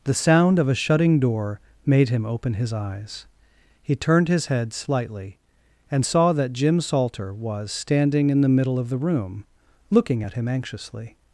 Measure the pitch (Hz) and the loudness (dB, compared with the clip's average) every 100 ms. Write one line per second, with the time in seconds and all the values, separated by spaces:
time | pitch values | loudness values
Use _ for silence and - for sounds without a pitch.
0 | - 131 - 160 180 185 135 127 - 156 | -2 0 4 6 6 4 2 0 0 2
1 | 170 156 127 110 104 104 _ _ - 135 | 4 4 2 0 -4 -8 _ _ 2 4
2 | 131 120 107 117 127 104 120 107 101 98 | 4 0 -2 -4 -4 -4 -4 -4 -6 -8
3 | 104 - - _ _ _ _ _ - 139 | -12 -16 -20 _ _ _ _ _ -6 -4
4 | - 165 170 175 - 127 113 - - 131 | 2 2 4 0 0 -2 -2 -8 -4 -4
5 | 117 104 95 - _ _ _ _ _ 139 | -4 -10 -12 -16 _ _ _ _ _ -2
6 | 127 170 170 151 131 123 147 170 151 139 | 2 2 4 2 -2 0 2 2 0 0
7 | 123 - 95 101 113 104 104 - - 143 | 0 -4 -10 -8 -8 -8 -8 -10 -2 2
8 | 143 147 143 139 139 131 131 127 120 127 | 2 2 2 2 4 4 2 -2 -4 -4
9 | 160 156 95 98 - _ _ _ _ 214 | -2 -2 -4 -10 -16 _ _ _ _ 2
10 | 233 120 101 123 117 131 - 104 - 110 | 2 -4 -2 -6 -4 -4 -6 -12 -14 -14
11 | 113 _ _ | -14 _ _